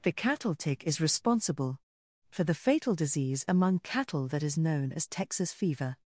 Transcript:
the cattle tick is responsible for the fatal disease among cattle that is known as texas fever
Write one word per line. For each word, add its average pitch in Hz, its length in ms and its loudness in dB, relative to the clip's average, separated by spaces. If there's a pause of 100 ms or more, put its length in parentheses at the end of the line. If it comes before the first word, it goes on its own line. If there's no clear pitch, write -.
the 180 80 2
cattle 233 440 0
tick - 280 -2
is 156 160 0
responsible 151 800 0 (520)
for - 120 -2
the 165 120 2
fatal 262 400 2
disease 139 520 -2
among 185 340 4
cattle 165 480 -2
that 147 120 -2
is 147 160 -2
known 156 360 0
as 156 120 -4
texas - 480 -4
fever 139 440 -2 (180)